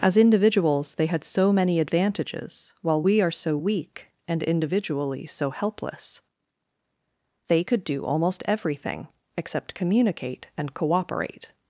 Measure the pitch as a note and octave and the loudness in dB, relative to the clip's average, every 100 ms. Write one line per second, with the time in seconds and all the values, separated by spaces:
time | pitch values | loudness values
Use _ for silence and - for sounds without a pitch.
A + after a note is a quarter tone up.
0 | F#3+ F#3+ A3+ G#3+ G#3+ G#3 E3 C#3+ D3+ - | 4 6 6 6 4 4 2 0 -2 -2
1 | D#3+ E3 - - F#3+ G3 F3+ E3+ D#3 E3 | -2 -2 -2 2 4 4 2 2 2 2
2 | G3+ G3+ - - - - - _ E3 D#3 | 0 -2 -6 -6 -10 -12 -16 _ -2 2
3 | E3+ G#3+ F3 - E3 D3 F3 G#3 - - | 2 2 2 0 -2 0 0 -2 -6 -16
4 | - _ - E3 - E3 D3+ F#3+ - C#3+ | -20 _ -4 -2 0 0 2 -2 -2 -4
5 | C#3+ C3+ D3 - C#3 - G#3+ - - - | -2 -6 -8 -4 -4 -2 -4 -4 -10 -10
6 | - - _ _ _ _ _ _ _ _ | -16 -18 _ _ _ _ _ _ _ _
7 | _ _ _ _ - E3 - A3+ F3+ C#3 | _ _ _ _ 0 0 2 -2 -2 -4
8 | - D3+ E3+ - - G#3+ E3 D3 - - | -2 0 0 -2 -4 -2 -2 -4 -6 -8
9 | E3 _ _ - - D3+ - - F3 A3 | -12 _ _ -10 -6 -8 -8 -4 2 4
10 | A#3 - B2+ C3 - - D3 - D3+ F3+ | 2 0 -8 -8 -10 -8 -8 -2 0 0
11 | F3+ - - - - _ | 0 -6 -6 -10 -20 _